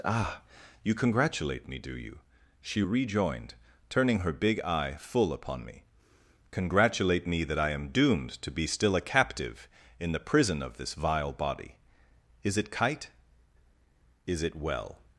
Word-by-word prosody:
"Ah! -, -, -1 dB, 0.4 s
you 110 Hz, -, +2 dB
congratulate 115 Hz, -, +1 dB
me, 65 Hz, -, -8 dB
do 65 Hz, 0 st, -10 dB
you?" -, -, -12 dB, 0.4 s
she 105 Hz, -, -2 dB
rejoined, 100 Hz, -, 0 dB, 0.4 s
turning 125 Hz, -5 st, +4 dB
her 85 Hz, -2 st, -1 dB
big 105 Hz, +8 st, +1 dB
eye 75 Hz, -5 st, -1 dB
full -, -, +1 dB
upon 65 Hz, -2 st, -8 dB
me; -, -, -17 dB, 0.7 s
"congratulate 95 Hz, -1 st, +3 dB
me 85 Hz, -1 st, +1 dB
that 80 Hz, -, -2 dB
I 75 Hz, 0 st, +3 dB
am 70 Hz, -1 st, -5 dB
doomed 65 Hz, -1 st, +3 dB
to -, -, -6 dB
be 80 Hz, -, -2 dB
still 100 Hz, +4 st, +3 dB
a 90 Hz, -, +2 dB
captive -, -, +1 dB, 0.3 s
in 85 Hz, -1 st, -2 dB
the 80 Hz, -, -1 dB
prison 140 Hz, -, +3 dB
of 65 Hz, -, -9 dB
this -, -, -5 dB
vile 75 Hz, -2 st, -1 dB
body? -, -, -5 dB, 0.7 s
Is 100 Hz, 0 st, 0 dB
it 105 Hz, 0 st, -1 dB
kite? 120 Hz, +6 st, 0 dB, 1.2 s
Is 90 Hz, -3 st, -2 dB
it 85 Hz, -, -2 dB
well?" 75 Hz, -1 st, -5 dB
85 Hz, 155 wpm, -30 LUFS, 75-105 Hz, 1.2 s, turning